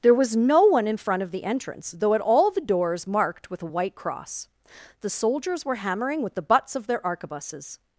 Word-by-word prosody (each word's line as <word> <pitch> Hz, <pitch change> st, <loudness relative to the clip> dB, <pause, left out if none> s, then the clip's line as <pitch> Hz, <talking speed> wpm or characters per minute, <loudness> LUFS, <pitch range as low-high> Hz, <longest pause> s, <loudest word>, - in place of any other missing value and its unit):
There 240 Hz, -1 st, +8 dB
was 250 Hz, -3 st, +1 dB
no 280 Hz, +10 st, +6 dB
one 340 Hz, -, +6 dB
in 215 Hz, 0 st, -1 dB
front 195 Hz, -2 st, -2 dB
of 190 Hz, -3 st, -6 dB
the 190 Hz, -, -7 dB
entrance, 230 Hz, -2 st, -6 dB
though 210 Hz, +3 st, +3 dB
at 220 Hz, -, 0 dB
all 300 Hz, -, +5 dB
the 390 Hz, -1 st, -3 dB
doors 175 Hz, -, -1 dB
marked 195 Hz, -3 st, -2 dB
with 180 Hz, -, -9 dB
a 170 Hz, -, -8 dB
white 180 Hz, +4 st, -4 dB
cross -, -, -8 dB, 0.5 s
the 205 Hz, -, -4 dB
soldiers 295 Hz, -, -2 dB
were 255 Hz, -6 st, -3 dB
hammering 245 Hz, +11 st, -2 dB
with 200 Hz, -4 st, -6 dB
the 185 Hz, -, -5 dB
butts 265 Hz, -, +2 dB
of 250 Hz, -6 st, -6 dB
their 240 Hz, -5 st, -3 dB
arquebuses. 155 Hz, -5 st, -8 dB
215 Hz, 220 wpm, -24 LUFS, 185-260 Hz, 0.5 s, There